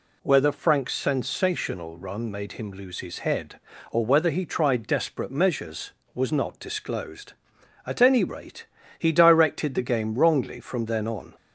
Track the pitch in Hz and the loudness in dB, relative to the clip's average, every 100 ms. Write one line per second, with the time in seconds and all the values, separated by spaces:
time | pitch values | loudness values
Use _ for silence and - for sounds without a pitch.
0 | _ _ 156 139 143 - - 147 127 - | _ _ 4 4 4 0 2 2 0 -4
1 | 151 135 123 - 185 175 - 95 82 82 | 0 0 -2 -2 -2 -2 -6 -6 -8 -8
2 | 92 104 117 101 101 - 107 95 95 90 | -8 -6 -6 -6 -8 -8 -8 -8 -10 -10
3 | 90 - 160 120 78 - _ - - 117 | -10 -6 -2 -2 -4 -18 _ -20 -4 -2
4 | 110 143 165 151 185 - 147 123 110 143 | 4 2 4 -2 -4 0 2 2 0 -4
5 | - - 107 135 185 - 85 78 - _ | -2 -8 -6 0 0 0 -10 -10 -14 _
6 | _ 120 127 151 98 _ 101 - - 113 | _ -4 -2 0 -2 _ -10 -8 -6 -6
7 | 78 80 - _ _ _ _ _ - 135 | -6 -12 -18 _ _ _ _ _ -10 2
8 | 254 262 170 80 87 - - _ - - | 4 4 0 -4 -14 -18 -20 _ -20 -2
9 | 165 160 170 165 156 - 151 127 123 117 | 0 6 8 8 4 2 -2 -2 0 0
10 | 110 110 165 151 - - - 123 113 113 | 0 2 4 4 -2 -10 -6 -4 -2 -2
11 | 107 107 80 - _ | -2 -6 -10 -20 _